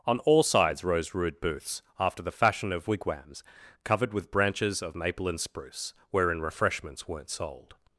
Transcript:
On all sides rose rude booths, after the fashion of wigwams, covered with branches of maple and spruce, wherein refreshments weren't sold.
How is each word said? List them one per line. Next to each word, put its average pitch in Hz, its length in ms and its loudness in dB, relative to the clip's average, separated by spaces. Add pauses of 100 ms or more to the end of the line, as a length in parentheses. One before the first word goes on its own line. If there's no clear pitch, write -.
On 120 140 2
all 156 240 6
sides 82 400 4
rose 85 300 0
rude 87 260 -2
booths, - 420 -4 (180)
after 92 240 -2
the 85 80 -4
fashion 107 400 2
of 87 160 -4
wigwams, 78 560 -4 (400)
covered 107 300 2
with 98 180 -4
branches 101 500 2
of 87 160 -8
maple 90 320 -4
and 82 120 -4
spruce, - 540 -10 (160)
wherein 87 300 2
refreshments 80 680 -4
weren't 76 220 -10
sold. 71 440 -10 (240)